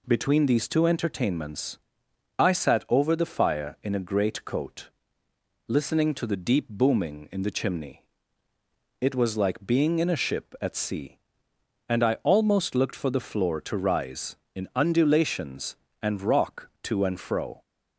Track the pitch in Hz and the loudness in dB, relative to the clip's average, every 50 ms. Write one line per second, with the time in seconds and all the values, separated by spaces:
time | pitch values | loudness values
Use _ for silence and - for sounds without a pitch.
0 | _ 123 123 117 - 139 143 156 151 131 123 117 - - - 156 165 170 170 165 | _ 0 0 0 2 2 2 4 4 4 2 2 0 0 0 2 2 2 2 0
1 | - 160 - - 131 101 90 82 76 76 76 - - - - _ _ _ _ _ | -2 -6 -2 -2 -2 -2 -2 -4 -6 -6 -8 -8 -10 -10 -12 _ _ _ _ _
2 | _ _ _ _ _ _ _ - 143 180 180 - - 143 120 110 - - - 131 | _ _ _ _ _ _ _ 2 2 2 2 2 2 2 2 2 2 2 2 2
3 | 147 156 165 160 170 - - - 107 87 78 76 73 73 76 _ - 104 101 98 | 2 2 0 0 -2 -4 0 0 2 2 2 -2 -4 -8 -10 _ -6 -4 -2 -2
4 | 92 87 95 101 104 107 - - _ - - 85 71 67 _ - - - _ _ | -2 0 0 0 0 0 -2 -6 _ -6 -6 -6 -6 -6 _ -16 -18 -18 _ _
5 | _ _ _ _ _ _ _ _ _ _ _ _ _ - 117 147 143 - 160 160 | _ _ _ _ _ _ _ _ _ _ _ _ _ -2 0 0 0 2 0 2
6 | 156 156 143 - 123 107 101 95 90 120 123 147 - - 107 98 127 139 131 107 | 2 0 0 -4 -4 -4 -4 -2 2 2 2 2 2 -2 0 2 2 4 4 2
7 | 87 78 73 76 76 - - 95 95 104 - - - 104 90 82 76 69 65 _ | 0 -2 -6 -10 -14 -8 -6 -4 -4 -2 -4 -2 -2 -2 -2 -2 -6 -8 -14 _
8 | _ _ _ _ _ _ _ _ _ _ _ _ _ _ _ _ _ _ _ _ | _ _ _ _ _ _ _ _ _ _ _ _ _ _ _ _ _ _ _ _
9 | 127 131 127 127 120 113 107 110 101 95 92 - - 95 117 131 147 156 170 165 | -2 0 2 2 2 2 2 2 2 0 0 -2 -2 0 2 2 2 2 2 2
10 | 165 180 175 - - - 95 78 - _ - - 104 92 - - - - 98 80 | 2 0 0 -2 -2 -2 -4 -4 -6 _ -10 -6 -6 -6 -4 -4 -4 -4 -4 -6
11 | 69 65 - _ _ _ _ _ _ _ _ _ _ _ _ _ _ - 120 117 | -6 -10 -16 _ _ _ _ _ _ _ _ _ _ _ _ _ _ -2 0 2
12 | 120 113 110 - _ 143 180 220 214 214 202 202 - - - 123 131 131 - - | 2 2 0 0 _ 4 4 4 4 4 2 2 0 0 2 0 0 0 -2 -4
13 | - 135 127 135 - - - 107 95 87 80 76 - - 113 98 90 95 90 78 | -4 -2 -2 -2 -4 -2 -2 0 0 0 0 -2 -4 -4 -4 0 0 2 0 0
14 | 69 64 67 - - - - _ _ _ _ 95 95 - _ 127 147 170 165 165 | -2 -6 -8 -8 -10 -10 -10 _ _ _ _ -8 -8 -4 _ 0 0 2 4 4
15 | 160 147 147 160 160 - - - 85 69 65 69 - - - _ _ _ _ _ | 4 4 4 4 2 0 -2 -6 -6 -8 -8 -10 -10 -10 -12 _ _ _ _ _
16 | - 107 104 95 95 104 131 143 98 - _ - - - _ _ - - 110 98 | -2 -2 -2 0 0 0 2 2 0 -2 _ -18 -20 -20 _ _ -6 -4 0 0
17 | 98 95 92 87 - - 107 90 71 60 - - _ _ _ _ _ _ _ | 0 0 -2 -4 -4 -4 -4 -4 -4 -6 -10 -16 _ _ _ _ _ _ _